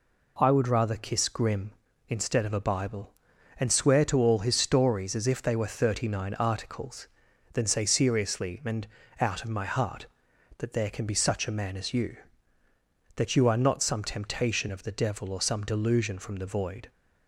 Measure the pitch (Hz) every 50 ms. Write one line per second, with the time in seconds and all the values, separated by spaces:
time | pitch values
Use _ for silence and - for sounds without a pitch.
0 | _ _ _ _ _ _ _ - 135 131 139 139 127 123 123 113 113 107 110 104
1 | - - 120 - - - _ - 117 110 104 98 95 107 - _ _ _ _ _
2 | _ _ 123 107 - - - 123 107 107 107 101 101 110 98 92 98 101 107 98
3 | 98 - _ _ _ _ _ _ _ _ - - 135 120 - - - 143 131 143
4 | 156 - - 135 120 117 113 104 98 123 117 - - - - 135 127 127 113 98
5 | 95 95 - 113 104 127 131 - - 127 117 113 110 101 - - 127 113 101 -
6 | - 110 104 98 95 98 101 - 117 113 110 107 - - - - - 131 - -
7 | - _ _ _ _ _ _ _ _ _ - 123 113 104 - 113 107 98 - -
8 | 135 127 117 110 101 - - - 104 90 90 98 - 117 110 110 107 - - -
9 | - _ - - 131 107 92 - - 113 110 104 98 - - 131 123 90 - -
10 | - - _ _ _ _ _ _ _ _ - - - 123 - 120 107 98 - -
11 | 110 104 104 - - - 110 - - - 107 107 101 95 95 95 92 - - 123
12 | 113 - - - - - _ _ _ _ _ _ _ _ _ _ _ _ _ _
13 | _ _ _ - 156 - - 143 123 120 110 120 127 139 - - - - 139 107
14 | 104 - - 110 104 - - - 127 120 104 - - 107 98 95 - - 101 -
15 | 123 107 107 - - 95 95 92 - - 117 104 104 104 110 107 107 117 120 120
16 | 107 104 98 92 - - 101 92 95 95 - 104 95 87 95 113 - - _ _
17 | _ _ _ _ _